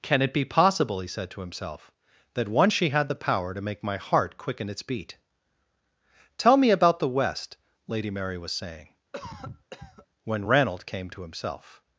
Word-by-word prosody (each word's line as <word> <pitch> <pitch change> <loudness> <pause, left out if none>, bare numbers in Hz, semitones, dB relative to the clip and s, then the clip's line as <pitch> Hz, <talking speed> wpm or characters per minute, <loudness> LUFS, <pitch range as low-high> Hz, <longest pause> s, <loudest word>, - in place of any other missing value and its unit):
"Can 140 -3 +3
it 135 0 0
be 145 -3 +1
possible," 165 - +3
he 90 - -8
said 90 0 -7
to 100 - -11
himself, 90 -2 -10 0.4
"that 120 -4 -3
once 190 - +5
she 175 -5 +2
had 145 0 +1
the 145 - -3
power 95 -9 -2
to 100 - -8
make 105 0 -7
my 100 -2 -3
heart 95 - 0
quicken 110 - -7
its 100 -1 -8
beat?" 130 -4 -8 1.2
"Tell 245 +4 +7
me 260 -4 +6
about 175 -4 +5
the 155 - 0
West," 130 0 -2 0.3
Lady 110 -2 -4
Mary 95 -2 -5
was 85 -1 -7
saying, - - -8 1.3
when 110 -3 -4
Ranald 120 -7 +3
came 95 -2 -8
to 95 - -13
himself. 80 -2 -10
110 Hz, 175 wpm, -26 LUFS, 95-145 Hz, 1.3 s, Tell